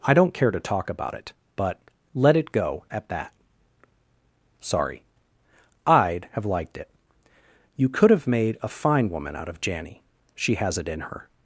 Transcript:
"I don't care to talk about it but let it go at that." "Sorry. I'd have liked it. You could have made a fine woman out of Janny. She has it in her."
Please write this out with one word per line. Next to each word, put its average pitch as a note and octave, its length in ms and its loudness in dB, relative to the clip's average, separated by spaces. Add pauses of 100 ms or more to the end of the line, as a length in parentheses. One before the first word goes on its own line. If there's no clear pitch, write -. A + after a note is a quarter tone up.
"I C#3 120 2
don't F3+ 180 4
care B2+ 160 2
to F#2 100 -2
talk F#2+ 300 -4
about D#2+ 240 -8
it - 180 -16 (240)
but F#2+ 240 -4 (360)
let C#3 200 6
it D#3+ 160 -2
go E2 380 -2
at - 200 -8
that." E2 220 -6 (1300)
"Sorry. C#2 440 -4 (800)
I'd F2+ 460 4
have G#2+ 140 -6
liked F2 300 -4
it. - 140 -12 (880)
You C3 120 2
could G#3+ 220 4
have F#3+ 160 4
made A2+ 380 0
a - 140 -8
fine C#3+ 320 2
woman D2 260 -8
out D#2+ 140 -10
of E2+ 120 -12
Janny. E2 380 -8 (340)
She - 220 -2
has G2 240 -2
it D#2+ 100 -8
in D#2 120 -8
her." - 280 -14 (160)